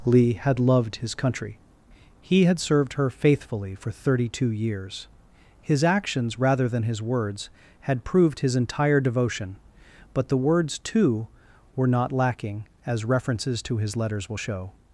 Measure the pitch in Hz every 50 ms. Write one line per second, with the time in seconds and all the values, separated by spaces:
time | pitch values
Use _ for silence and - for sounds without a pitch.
0 | - 123 120 123 120 120 117 87 - 139 131 120 123 127 127 127 117 113 - -
1 | 120 110 - - - 127 117 - 110 101 107 - _ _ _ _ _ _ - -
2 | - - _ _ - - 180 190 185 170 185 156 - - 151 147 143 131 - -
3 | 139 127 - - - 151 143 135 - - 120 104 101 95 95 - - 113 - -
4 | - 143 131 123 123 117 - - 131 117 110 104 110 113 104 95 95 95 - -
5 | - - - - _ _ _ - - - _ _ - - 156 135 156 165 185 202
6 | - - - 139 120 117 107 117 131 131 135 127 131 120 117 120 107 113 117 104
7 | 110 113 127 123 110 104 101 104 - - - _ - - _ _ - - 135 123
8 | - - - 185 175 160 131 - - 131 123 127 120 - - - 147 147 147 143
9 | 127 131 113 127 123 113 - - 104 92 98 - _ - _ - - - - -
10 | - _ - 135 123 - 139 127 131 147 165 175 170 147 - - _ - - 226
11 | 208 139 113 107 113 - - - _ - - - _ _ _ 127 131 127 123 123
12 | 123 127 135 131 127 127 117 - - 104 101 104 107 _ _ _ _ 123 120 110
13 | 107 110 131 127 - - 123 104 - 135 120 113 - - 123 110 107 104 101 113
14 | 113 107 107 104 92 - 110 101 - - 104 92 92 95 - _ _ _